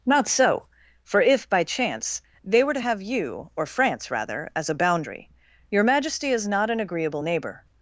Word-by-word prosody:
"Not 280 +1 +4
so; 260 -1 +3 0.4
for - - +3
if, 275 - +4
by 190 -4 +3
chance, 245 +9 -2 0.2
they 230 +6 +5
were 300 +2 0
to 275 - -3
have 235 -5 -2
you, 235 +7 -5
or - - -3
France - - 0
rather, - - -5
as 160 0 -3
a - - +1
boundary, 175 -1 -1 0.4
your 205 0 +3
majesty 280 +2 +1
is 220 -4 0
not 205 +2 +1
an 230 -1 -1
agreeable 160 -7 -3
neighbor. 165 +1 -4
215 Hz, 185 wpm, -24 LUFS, 175-260 Hz, 0.4 s, they